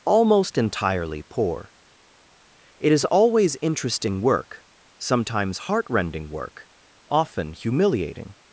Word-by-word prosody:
"Almost 210 -5 +4
entirely 95 - -1
poor. - - -4 1.1
It 150 - +3
is 150 -2 +5
always 205 - +4
interesting 130 -11 -2
work, 130 +3 0 0.3
sometimes 105 -6 -2
heartrending 95 - -2
work, 80 +1 -11 0.4
often 150 - -1
humiliating. 130 - -1
125 Hz, 90 wpm, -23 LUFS, -, 1.1 s, is